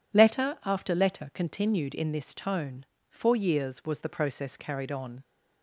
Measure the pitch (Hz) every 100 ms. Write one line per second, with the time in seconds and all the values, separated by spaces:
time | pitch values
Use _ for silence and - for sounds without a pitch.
0 | _ 208 220 - 269 - 196 196 - 175
1 | 190 - 139 - 170 - 214 202 139 -
2 | 156 151 - - 202 190 143 131 135 _
3 | _ - 233 240 196 147 135 127 - 147
4 | 156 - 147 - 135 - - 139 135 139
5 | 127 123 - _ _ _